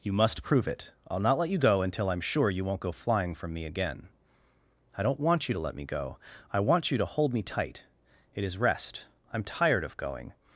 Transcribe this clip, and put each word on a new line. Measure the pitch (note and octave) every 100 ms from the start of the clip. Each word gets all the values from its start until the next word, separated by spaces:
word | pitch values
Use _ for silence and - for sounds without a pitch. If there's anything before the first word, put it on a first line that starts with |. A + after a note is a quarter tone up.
"You | G#2
must | G2 A2+ -
prove | - C#3 -
it. | - - _ -
I'll | F#2
not | G#2+ C3+
let | E3+
you | F#3
go | B2+ G2
until | F#2 - F#2+
I'm | F2+
sure | - D3+ A2+
you | F#2
won't | F#2+ G2
go | F2+
flying | - - A2 F2+
from | E2+ E2+
me | E2 D#2+
again." | F#2+ F2+ A1 - _ _ _ _ _ _ _ _ -
"I |
don't | G#2 C#3
want | D3+ E3+ -
you |
to | F#2+
let | D#2
me | -
go. | C#2+ D2 C2+ - - - -
I | G2+
want | G#2 F3 -
you | B2
to |
hold | F2+ - D3+
me | B2
tight. | - - D#2 - _ _ _ _ _
It | -
is | G2 F2+
rest. | A#2 - - - - _ _
I'm | A2+
tired | G#2 - E3+ A2
of | D2 -
going. | C#2 C2 A#1+ - _